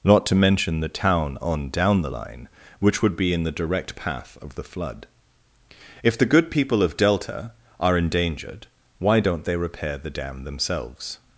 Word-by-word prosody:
Not 105 +1 +7
to - - +3
mention 95 -4 +4
the 80 0 -3
town 80 -6 0
on 75 -5 -3
down 95 +7 +3
the 75 - -5
line 65 - -11 0.3
which 100 +3 +2
would 100 -6 +2
be 90 -2 +1
in 85 -1 -1
the 80 - -2
direct 90 +4 -4
path - - -8
of - - -15
the - - -8
flood." - - -9 1.0
"If 115 -1 +3
the - - +5
good 165 +2 +5
people 135 -8 +2
of - - 0
Delta 105 +2 +1 0.3
are 90 0 +3
endangered 85 -3 -2 0.3
why 105 +4 +4
don't 90 -6 -1
they 85 - -1
repair 80 -4 -5
the - - -10
dam 65 -1 -8
themselves?" 70 -1 -5
90 Hz, 180 wpm, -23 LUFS, 80-100 Hz, 1.0 s, Not